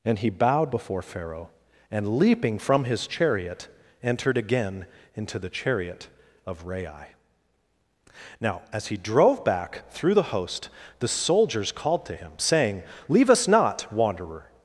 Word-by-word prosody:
And 115 -2 0
he 115 - 0
bowed 130 +6 +2
before 95 -5 -4
Pharaoh, 85 -2 -11 0.4
and 105 +1 -2
leaping 195 - +3
from 135 +4 +2
his 115 -4 -2
chariot - - -2 0.4
entered 120 +2 0
again 105 -5 -2 0.3
into 105 -1 -7
the 95 - -9
chariot 90 -4 -4 0.4
of 85 -3 -10
Rei. 90 -1 -8 1.5
Now, - - -3
as 105 0 -5
he 105 - -5
drove 110 - +4
back - - -3
through - - +1
the - - +5
host - - -5 0.3
the - - -2
soldiers 115 - +2
called 170 +3 -2
to - - -9
him, 85 -5 -16
saying: 105 - +2 0.3
"Leave 265 0 +5
us 245 -4 +6
not, 220 - +3
Wanderer." 90 -8 -3
110 Hz, 145 wpm, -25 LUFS, 95-130 Hz, 1.5 s, us